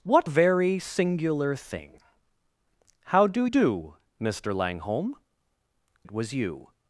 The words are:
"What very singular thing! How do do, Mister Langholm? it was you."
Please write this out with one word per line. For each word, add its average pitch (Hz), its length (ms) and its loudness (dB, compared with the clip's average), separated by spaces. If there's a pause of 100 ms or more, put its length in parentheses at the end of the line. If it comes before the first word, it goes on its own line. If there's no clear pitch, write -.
"What 277 260 2
very 180 560 2
singular 160 720 -2
thing! 82 460 -12 (1040)
How 202 240 4
do 240 180 -2
do, 123 520 0 (220)
Mister 107 340 -4
Langholm? 95 600 -4 (880)
it - 100 -20
was 110 220 -8
you." 87 380 -6 (180)